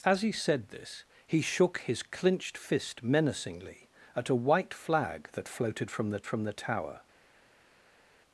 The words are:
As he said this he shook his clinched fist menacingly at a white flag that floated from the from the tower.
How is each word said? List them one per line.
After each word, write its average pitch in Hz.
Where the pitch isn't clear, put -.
As 190
he 220
said 135
this -
he 165
shook -
his -
clinched -
fist -
menacingly 113
at 123
a 131
white 147
flag 120
that -
floated 113
from 107
the 104
from 110
the 107
tower. 87